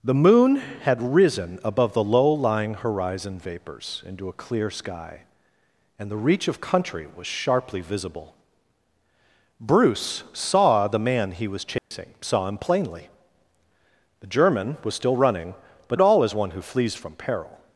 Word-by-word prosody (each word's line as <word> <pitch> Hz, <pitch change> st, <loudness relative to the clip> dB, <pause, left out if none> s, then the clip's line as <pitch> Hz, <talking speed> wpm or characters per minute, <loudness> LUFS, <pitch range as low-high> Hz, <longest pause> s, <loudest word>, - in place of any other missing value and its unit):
The 130 Hz, -, +1 dB
moon 240 Hz, -, +7 dB, 0.2 s
had 125 Hz, -1 st, 0 dB
risen 100 Hz, -, +3 dB
above 110 Hz, +1 st, 0 dB
the 110 Hz, -, +1 dB
low 125 Hz, +8 st, +4 dB
lying 110 Hz, -6 st, -1 dB
horizon 95 Hz, -3 st, -5 dB
vapors 85 Hz, 0 st, -11 dB
into 95 Hz, +1 st, -11 dB
a -, -, -12 dB
clear 110 Hz, -4 st, -5 dB
sky, 85 Hz, -3 st, -11 dB, 0.8 s
and 100 Hz, -1 st, -10 dB
the 105 Hz, -, -7 dB
reach 160 Hz, -, +1 dB
of -, -, -3 dB
country 180 Hz, -, -2 dB
was 90 Hz, +1 st, -11 dB
sharply 125 Hz, -7 st, -2 dB
visible. 95 Hz, -1 st, -9 dB, 1.3 s
Bruce -, -, +2 dB
saw 190 Hz, -, +4 dB
the 110 Hz, -, -1 dB
man 115 Hz, -4 st, -1 dB
he 110 Hz, +4 st, -6 dB
was 100 Hz, -2 st, -7 dB
chasing, -, -, -9 dB
saw 95 Hz, -, -1 dB
him 100 Hz, +1 st, -7 dB
plainly. 175 Hz, -, -3 dB, 1.1 s
The -, -, -19 dB
German 140 Hz, +6 st, +2 dB
was 110 Hz, -, -4 dB
still 125 Hz, 0 st, 0 dB
running, 105 Hz, -10 st, +1 dB, 0.3 s
but -, -, -3 dB
at -, -, +2 dB
all 205 Hz, +2 st, +7 dB
as 105 Hz, -, 0 dB
one 105 Hz, -3 st, -3 dB
who 95 Hz, -, -10 dB
flees 120 Hz, -4 st, -2 dB
from -, -, -13 dB
peril. -, -, -7 dB
110 Hz, 155 wpm, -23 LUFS, 95-130 Hz, 1.3 s, moon